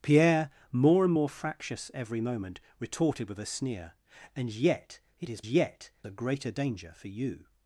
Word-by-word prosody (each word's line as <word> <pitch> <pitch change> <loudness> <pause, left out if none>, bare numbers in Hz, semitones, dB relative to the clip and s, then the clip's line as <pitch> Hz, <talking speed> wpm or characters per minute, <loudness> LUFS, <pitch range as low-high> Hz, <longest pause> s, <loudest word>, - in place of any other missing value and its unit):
Pierre, 155 +1 +7 0.2
more 155 +9 +7
and 175 - +4
more 150 -3 +3
fractious 155 +2 -7
every 115 -3 -5
moment, 110 -6 -5 0.2
retorted 130 0 -1
with 105 0 -10
a 105 - -7
sneer: 105 -13 -5 0.4
"And 125 -3 -4
yet 140 +10 0 0.2
it 175 - -9
is 110 -2 -9
yet 135 +11 0
a 105 - -11
greater 125 +4 -4
danger 115 -12 -4
for 100 - -15
you." 120 +6 -6
125 Hz, 165 wpm, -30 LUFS, 110-150 Hz, 0.4 s, Pierre